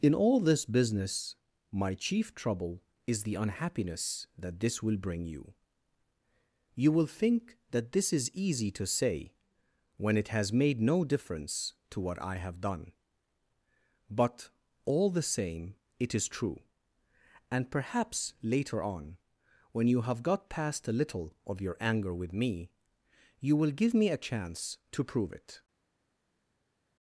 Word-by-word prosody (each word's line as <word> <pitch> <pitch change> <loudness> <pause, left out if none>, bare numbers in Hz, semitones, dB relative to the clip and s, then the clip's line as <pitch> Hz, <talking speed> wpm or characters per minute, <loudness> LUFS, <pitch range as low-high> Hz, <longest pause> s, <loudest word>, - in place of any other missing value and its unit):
In 150 0 +8
all 240 +9 +7
this 160 -6 +5
business 105 -5 +1 0.4
my 95 -1 0
chief 210 - -1
trouble 90 -5 -3 0.2
is 115 -3 0
the 105 -1 -2
unhappiness 110 - -2
that 90 -1 -9
this 115 +2 0
will 110 -1 +1
bring 90 -3 -5
you. 80 -5 -11 1.2
You 145 +5 +6
will 165 +1 +5
think 235 +7 +1
that 120 0 -1
this 195 0 +3
is 140 -6 +2
easy 160 - 0
to 100 0 -5
say - - +1 0.6
when 105 +1 +3
it 105 +1 0
has 105 -3 +1
made 130 0 +4
no 165 +10 +5
difference 90 - -2 0.2
to - - -6
what 90 -2 -3
I 95 +1 -5
have 90 -1 -8
done. 95 -6 -5 1.2
But 120 +3 +1 0.4
all 185 +9 +4
the 175 -2 +2
same 85 - -2 0.2
it 120 -1 -1
is 110 - +3
true, - - -4 0.9
and 130 0 -1
perhaps 225 - -1
later 120 -1 0
on, 90 -4 -6 0.5
when 115 +1 +2
you 125 0 +5
have 120 0 -2
got 195 +2 +1
past 150 -3 -3
a 115 0 +1
little 90 - -2
of 100 -1 -6
your 95 -3 -4
anger 110 -5 +1
with 90 0 -6
me, 100 -5 -2 0.7
you 145 +3 +4
will 155 0 +4
give 225 - +3
me 215 -3 +6
a - - +1
chance 95 - -5
to - - 0
prove - - -2
it. - - -16
115 Hz, 150 wpm, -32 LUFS, 95-150 Hz, 1.2 s, In